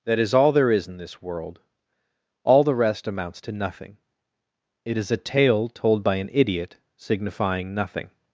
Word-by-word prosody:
That 115 0 +1
is 115 -3 0
all 135 +3 +7
there 140 -5 +4
is 100 -5 +1
in 90 -1 -14
this 85 -1 -14
world 85 -2 -9 0.8
all 135 +3 +7
the 145 -2 +1
rest 110 -3 0
amounts 95 -5 -7
to 115 - -10
nothing 100 0 -8 0.9
it 115 -1 -4
is 105 0 -4
a 115 - +2
tale 130 -5 +2
told 110 -2 0
by 100 -1 +1
an 95 +1 -5
idiot 95 -11 0 0.2
signifying 95 -3 -4
nothing. 100 -3 -5
105 Hz, 175 wpm, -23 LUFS, 95-115 Hz, 0.9 s, all